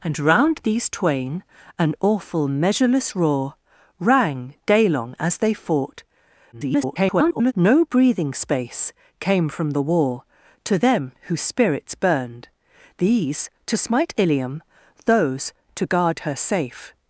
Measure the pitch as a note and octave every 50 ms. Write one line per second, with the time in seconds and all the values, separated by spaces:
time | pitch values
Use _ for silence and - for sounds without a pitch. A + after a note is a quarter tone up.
0 | - E3+ D3 - C#3+ D3+ E3 G3+ C#4 D#4+ D#4 - - A3 G#3+ A#3+ - - - -
1 | F#3+ E3 C#3+ C3+ B2+ B2+ D3 F#3+ - _ _ - - - - - E3+ D#3 - _
2 | - G3+ A3 F#3+ - - - E3 D3 C#3 C#3 C#3 D#3+ F#3+ G#3 - C4 A#3+ B3 C4+
3 | C4 - - F#3 E3+ D#3 C#3+ C3+ C3+ C#3 - _ _ _ _ _ _ _ _ _
4 | F3 A3 C4 C4+ A3 D#3+ C#3 B2+ B2 C3 - _ _ - G#3 A3 A3+ F#3+ D3+ B2+
5 | A2+ B2 C3 - C#3+ E3+ - - A3+ A3 G#3+ - - - E3 C#3+ C3 - _ -
6 | - _ _ _ _ _ _ _ _ _ - A2+ C#3 C3 C#3+ F#3+ C3 C3 - -
7 | G3 F#3+ F#3+ F3+ D4+ F4 - - A#3 B3+ - F#3 E3+ F#3+ B3+ D#4+ E4+ _ - B3+
8 | C4 B3+ A3+ F#3 D#3+ C#3 C3 - - - D3 C3 B2 A#2 - - - - _ _
9 | _ _ _ _ - F#3+ G3 F#3 E3+ D3 - - E3 D3+ C#3 C#3+ C#3 D3 F3 E3+
10 | D3+ C3 B2 B2+ _ _ _ _ _ _ _ _ _ - G#3+ E3+ A#3 B3+ B3+ F3+
11 | C3+ C3 _ _ - - F3 - - - - - A#3+ F#3+ C#3+ - _ - - _
12 | - F#3 E3 C3+ B2+ A#2+ A#2 A#2+ - _ _ _ _ _ _ _ - - _ -
13 | F3 G3+ A#3+ A#3 E3 C3 D3 - - - _ _ _ - - G#3 - - A#3 C4
14 | E4+ - - - G3 E3+ D3 C3+ C3 B2+ C3+ E3 _ _ _ _ _ _ _ -
15 | _ - A3+ A3+ F3 C3+ C3 C3 - - _ _ _ _ _ - E3+ - - F3
16 | F3+ E3+ D#3+ - - D#3 C#3 - - - G#3+ F#3 C#3 B2 - - - - _ _
17 | _